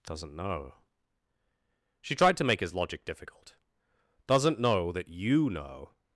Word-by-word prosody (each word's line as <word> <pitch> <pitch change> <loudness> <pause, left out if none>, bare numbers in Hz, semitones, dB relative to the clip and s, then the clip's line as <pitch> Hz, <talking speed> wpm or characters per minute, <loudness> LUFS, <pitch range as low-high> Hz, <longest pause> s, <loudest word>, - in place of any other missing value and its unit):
"Doesn't 80 -2 -12
know?" 90 +2 -7 1.3
She - - -4
tried 180 +1 +6
to 165 - 0
make 115 -7 +3
his 85 - -5
logic 90 -1 -5
difficult. - - -14 0.7
"Doesn't 140 +3 +3
know 105 -8 +2
that 90 -1 -7
YOU 125 - +1
know." 70 -6 -12
95 Hz, 135 wpm, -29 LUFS, 85-135 Hz, 1.3 s, tried